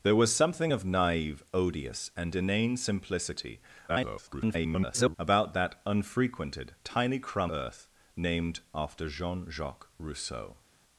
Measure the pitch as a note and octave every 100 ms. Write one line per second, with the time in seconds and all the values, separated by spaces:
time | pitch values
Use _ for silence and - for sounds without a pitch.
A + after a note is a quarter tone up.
0 | G2+ G#2+ A2+ - D#3 E3 E3 B2+ F#2+ F#2
1 | F2 E2+ D2+ C#2+ - F#2 F#2 D#2 C2+ -
2 | - - E2+ F#2 F#2 G2+ A#2 B2 - G2
3 | - F2+ - - B1 A1 - - - -
4 | E2+ G1+ - C2+ A2 E2+ D#2+ E2+ C2 -
5 | B2 - E2+ G2+ G#2+ F#2 F2+ - G2+ G#2
6 | G2+ - B2+ - D2 - B1+ - - A#2+
7 | B2 C3 - G2+ F2+ D#2 A#1+ - - _
8 | _ - F2 E2+ E2+ E2+ _ D#2 D2+ -
9 | D#2+ C#2 F2 F2+ F2 D#2 D2 - - -
10 | D#2 C#2+ - B1 G1+ - _ _ _